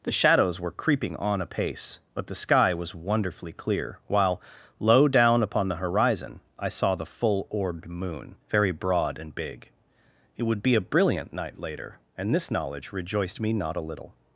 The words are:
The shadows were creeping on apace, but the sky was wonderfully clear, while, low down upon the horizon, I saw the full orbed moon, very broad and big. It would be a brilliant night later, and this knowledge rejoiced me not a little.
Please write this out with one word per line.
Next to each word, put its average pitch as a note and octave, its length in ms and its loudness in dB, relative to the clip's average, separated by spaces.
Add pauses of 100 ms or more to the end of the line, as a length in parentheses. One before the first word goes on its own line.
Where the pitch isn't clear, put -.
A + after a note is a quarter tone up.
The - 80 -4
shadows A2 480 4
were F2 120 -4
creeping C#3 460 -2
on G2+ 260 0
apace, - 560 -4 (160)
but G2+ 100 -4
the - 80 -8
sky A#2 400 2
was E2+ 220 -6
wonderfully F2+ 580 -2
clear, E2 540 -4
while, F#2+ 340 2 (380)
low A#2+ 280 6
down A#2+ 360 6
upon G#2 240 0
the F2+ 80 0
horizon, F2+ 640 0 (180)
I G2+ 120 -4
saw F#2+ 260 2
the E2+ 100 -6
full G2+ 460 0
orbed F2+ 360 -4
moon, F2 480 -6 (140)
very G#2 220 2
broad E2 480 0
and D#2 160 -10
big. D2+ 340 -8 (680)
It - 60 -2
would A2+ 200 0
be C3 100 4
a A2 80 4
brilliant A#2+ 520 2
night E2 260 -8
later, D2+ 400 -8 (180)
and G2+ 160 0
this F3 160 0
knowledge C#2+ 420 -4
rejoiced G2 480 -4
me G#2+ 140 0
not F2 240 -2
a E2+ 40 -2
little. D#2 340 -10 (200)